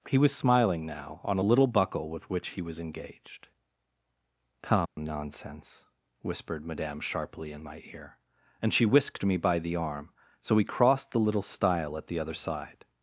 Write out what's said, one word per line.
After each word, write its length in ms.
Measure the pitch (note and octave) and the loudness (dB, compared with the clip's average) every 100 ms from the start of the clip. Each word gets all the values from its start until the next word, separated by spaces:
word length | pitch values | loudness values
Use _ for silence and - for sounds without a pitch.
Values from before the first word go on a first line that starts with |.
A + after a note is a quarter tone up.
| - | 2
He 100 | C3+ | 4
was 180 | C#3+ | 4
smiling 500 | - C3 B2 A2 E2+ | 4 4 4 4 0
now 360 | D#2+ D2+ D2+ - | -4 -8 -10 -8
on 140 | - F#2+ | -2 2
a 60 | |
little 260 | G2+ A#2+ C3+ | 4 6 6
buckle 420 | A2 F#2 D#2+ D#2 | 4 0 -2 -6
with 200 | D#2+ - | -8 -4
which 200 | F2+ - | -4 -4
he 120 | - | -8
was 180 | E2+ D#2+ | -8 -6
engaged. 720 | E2 D#2 D2+ - - - - _ _ _ _ _ _ _ _ _ _ _ | -8 -10 -12 -16 -20 -20 -20 _ _ _ _ _ _ _ _ _ _ _
'Come 420 | - G#2 E2+ - | 0 0 0 -6
nonsense!' 840 | D#2 D2+ D2 - D2 D2+ - - _ _ _ _ | -6 -6 -8 -10 -14 -14 -16 -20 _ _ _ _
whispered 440 | E2+ F2 - D#2+ | -8 -8 -6 -8
Madame 360 | D#2+ D#2+ D2+ D2 | -6 -6 -6 -6
sharply 500 | - E2+ D2+ - D#2 | -6 -6 -6 -10 -10
in 120 | D2+ | -10
my 200 | D2+ D2+ | -12 -14
ear, 320 | - D#2 D2 _ _ _ _ _ | -16 -18 -18 _ _ _ _ _
and 120 | A2+ | 0
she 120 | - | 2
whisked 400 | A2 C3+ - - | 6 4 4 -2
me 120 | G2+ F#2 | 0 2
by 220 | F2 F2 | 2 0
the 160 | E2+ | -2
arm, 360 | E2+ D#2+ D2 D2 _ _ _ | -2 -4 -6 -12 _ _ _
so 140 | - | 0
we 100 | A2 | 2
crossed 460 | G#2 - B2 C3+ - | 2 4 6 6 0
the 80 | A#2 | 0
little 240 | G#2+ G#2 | 2 0
stile 540 | - - G2 F2 D2+ D#2 | -4 0 2 2 -2 -6
at 100 | - | -4
the 120 | E2+ | -4
other 140 | D#2 | -4
side. 520 | D#2 - D#2 D2 _ - _ | -6 -6 -6 -8 _ -20 _